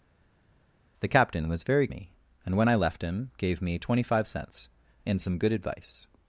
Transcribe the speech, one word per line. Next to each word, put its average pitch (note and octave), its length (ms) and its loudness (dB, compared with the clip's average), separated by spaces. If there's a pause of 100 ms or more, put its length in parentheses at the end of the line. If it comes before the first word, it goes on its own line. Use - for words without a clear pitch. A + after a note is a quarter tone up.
(1000)
The G#2 80 -2
captain E2+ 420 4
was E2 120 -2
very C#3 260 2
me F#2 240 -14 (340)
and F#2 100 0
when A2 140 4
I A#2+ 60 4
left F2 260 0
him, G2 360 -4
gave F2+ 240 -2
me E2+ 180 -2
twenty A#2+ 240 0
five A2 240 0
cents, - 420 -6 (360)
and F#2+ 160 0
some F2+ 160 -2
good G#2+ 140 2
advice. - 560 -6 (220)